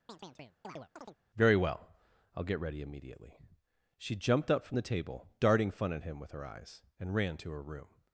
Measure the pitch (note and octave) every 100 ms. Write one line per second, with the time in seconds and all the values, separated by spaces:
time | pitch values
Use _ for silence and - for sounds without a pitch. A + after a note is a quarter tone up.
0 | - F#3 F3+ C3 B2 _ G3+ C#3+ A2 -
1 | - D3+ _ G#2+ A2+ G2+ F2 - - _
2 | _ _ _ - F2+ F2+ D#2+ D2+ C#2+ C#2+
3 | C2+ - - - - - _ _ _ _
4 | - G#2+ - B2+ D3+ D3 - B2 - G2+
5 | D2+ B1+ - _ A2+ A2 G#2 - G2 D#2+
6 | E2 D2 D2 D2+ C#2 G#1+ - - _ _
7 | F2+ G#2 F#2+ D#2 E2 D2+ C#2+ D2 C2+ _
8 | _